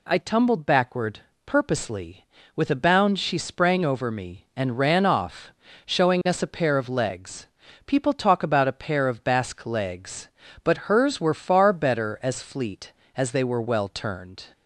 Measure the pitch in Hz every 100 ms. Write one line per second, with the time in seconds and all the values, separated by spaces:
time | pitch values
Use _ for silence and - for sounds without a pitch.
0 | - 175 - 220 240 208 151 139 123 127
1 | 110 104 _ _ - 285 285 156 - 104
2 | 85 90 _ _ - - 156 135 170 185
3 | 202 196 - 170 - - 175 185 160 127
4 | 120 107 90 90 _ - 131 117 139 175
5 | 196 131 90 - - _ - - - -
6 | 180 180 180 175 170 - 165 139 123 127
7 | 107 92 95 - - _ - - - 277
8 | 294 285 208 180 160 147 135 - - 147
9 | 131 117 - 127 123 - 117 113 95 90
10 | 95 - - _ - - - 165 - 214
11 | 277 277 160 151 - 185 202 175 147 117
12 | 107 107 131 123 - 139 117 92 - _
13 | _ - 131 135 127 120 113 110 98 -
14 | 110 92 90 95 - _